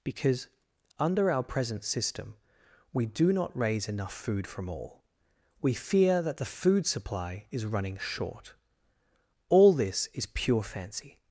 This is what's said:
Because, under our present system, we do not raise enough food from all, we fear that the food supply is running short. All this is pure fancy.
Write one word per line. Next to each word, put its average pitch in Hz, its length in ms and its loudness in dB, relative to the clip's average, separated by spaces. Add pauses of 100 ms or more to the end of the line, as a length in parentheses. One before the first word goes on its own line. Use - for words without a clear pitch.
Because, 131 440 -2 (520)
under 185 320 2
our 131 120 0
present 117 400 -4
system, 104 520 -6 (580)
we 123 120 2
do 160 260 2
not 185 260 0
raise 110 300 0
enough 101 260 -6
food 98 340 -4
from 90 220 -8
all, 69 340 -10 (580)
we 135 120 2
fear 185 480 2
that 156 160 -4
the 127 80 -4
food 190 420 2
supply 92 640 -6
is 117 140 -4
running 98 320 -2
short. - 560 -8 (960)
All 190 240 10
this 107 400 0
is - 120 -4
pure - 380 0
fancy. - 560 -12 (120)